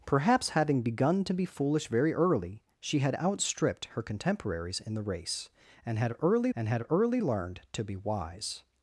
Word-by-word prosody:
Perhaps, 235 Hz, -, +4 dB
having 155 Hz, -5 st, +3 dB
begun 130 Hz, -, +2 dB
to 195 Hz, -, -1 dB
be 185 Hz, 0 st, 0 dB
foolish 150 Hz, -1 st, -1 dB
very 150 Hz, +8 st, +3 dB
early, 115 Hz, -, +1 dB, 0.2 s
she 155 Hz, -3 st, 0 dB
had 135 Hz, -1 st, +1 dB
outstripped 190 Hz, +5 st, 0 dB
her -, -, -6 dB
contemporaries 100 Hz, -, -3 dB
in 110 Hz, -1 st, -7 dB
the 110 Hz, -, -4 dB
race, 90 Hz, -5 st, -4 dB, 0.4 s
and 115 Hz, -2 st, -3 dB
had 120 Hz, 0 st, 0 dB
early 235 Hz, +10 st, +4 dB
and 110 Hz, -, -3 dB
had 115 Hz, 0 st, -1 dB
early 235 Hz, +9 st, +3 dB
learned 90 Hz, -, -2 dB
to 115 Hz, -, -3 dB
be 100 Hz, -2 st, -8 dB
wise. 95 Hz, -3 st, -5 dB
130 Hz, 175 wpm, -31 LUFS, 105-170 Hz, 0.4 s, Perhaps